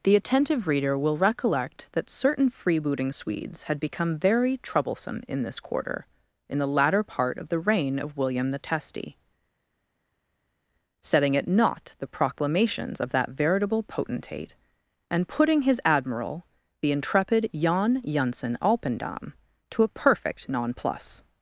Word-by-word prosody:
The 200 +1 +7
attentive 265 - +2
reader 140 -2 +2
will 150 +2 +1
recollect 205 +7 0
that - - -3
certain 270 -1 +2
freebooting 150 - -1
Swedes 135 +5 -6
had 150 -2 -3
become 165 +1 -2
very 235 +10 +3
troublesome - - -3
in - - -3
this - - -6
quarter - - -5 0.4
in - - -4
the 140 -1 0
latter 145 +9 +4
part 125 -10 -2
of - - -11
the 170 - 0
reign 160 -8 +1
of 145 +1 -8
William 130 -1 0
the 135 - -2
Testy, 155 +1 -6 1.8
setting 140 -1 +3
at 140 - 0
naught 215 +6 +2
the - - -8
proclamations 170 +10 0
of - - -2
that 125 -1 +1
veritable 195 - +1
potentate, 215 - -7 0.5
and 175 +1 0
putting 310 -1 +4
his 265 -1 +2
admiral, 135 +2 +1 0.3
the 145 -1 +1
intrepid 195 +9 +2
Jan 185 - +2
Jensen 125 -4 -1
Alpendam, 220 +5 -1 0.4
to 225 - +4
a - - +2
perfect 275 -5 +1
nonplus. 120 -2 -4
165 Hz, 135 wpm, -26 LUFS, 140-220 Hz, 1.8 s, The